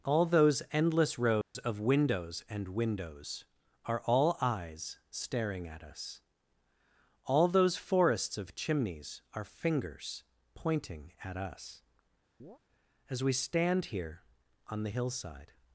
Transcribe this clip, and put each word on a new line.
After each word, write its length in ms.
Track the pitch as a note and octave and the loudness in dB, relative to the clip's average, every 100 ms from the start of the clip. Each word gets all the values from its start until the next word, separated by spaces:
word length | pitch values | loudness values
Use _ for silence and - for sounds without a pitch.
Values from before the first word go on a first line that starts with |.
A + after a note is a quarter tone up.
All 220 | - D3+ | 2 2
those 380 | E3+ E3 D3+ C#3 - | 6 8 8 6 -2
endless 480 | D3+ E3 D#3+ D3+ - | 2 4 4 2 2
rows 400 | A#2+ A2 - - | 2 2 0 -6
of 200 | A#2+ G#2 | -6 -2
windows 640 | G#2+ C#3 C#3+ G2 E2+ E2+ - | 2 4 4 0 -4 -12 -8
and 200 | G#2 F#2 | -6 -4
windows 760 | F#2+ A#2 G2+ E2+ D2 C#2+ - - _ _ _ | -2 0 -2 -6 -10 -14 -14 -16 _ _ _
are 160 | - A#2 - | -4 -4 2
all 280 | B2+ D#3 E3 | 4 4 2
eyes 560 | B2+ G#2+ E2+ D#2+ - - _ | -2 -2 -6 -10 -12 -14 _
staring 560 | - - B2 G#2+ F#2+ E2 | -12 -6 -2 -2 -4 -8
at 160 | D#2+ | -12
us. 380 | D#2 - - - _ _ _ _ _ _ _ _ _ _ - | -16 -14 -14 -14 _ _ _ _ _ _ _ _ _ _ 0
All 200 | C#3 F3 | 4 6
those 300 | F#3 F#3 - | 6 4 2
forests 580 | - F#3 E3+ A2 - | 0 4 4 2 -2
of 200 | - F#2+ | -6 -8
chimneys 680 | - - D3+ A2 D#2 D2 - _ | -8 -2 0 0 -4 -12 -16 _
are 80 | A#2 | -10
fingers 800 | G2+ - E3 D#3 F2+ C#2+ - - _ _ _ | -10 -4 -2 0 -4 -10 -12 -14 _ _ _
pointing 560 | - D#3+ D#3 - D#2 D2+ _ | -6 -2 -2 -2 -12 -14 _
at 140 | F#2+ F2+ | -8 -6
us, 460 | F#2+ - - - _ _ _ _ _ _ D3 B3+ _ _ _ _ _ | -6 -8 -16 -18 _ _ _ _ _ _ -20 -20 _ _ _ _ _
as 140 | B2+ | -2
we 80 | C3+ | 0
stand 540 | B2+ - E3+ F3 F#3 - | 0 -2 0 2 0 -2
here 380 | G2+ D#2+ D#2+ _ _ _ _ - | -4 -6 -10 _ _ _ _ -10
on 160 | G#2+ | -6
the 60 | G#2+ | -4
hillside. 640 | A2+ B2 B2 F2+ C#2+ C#2+ _ _ | -2 -4 -4 -10 -14 -18 _ _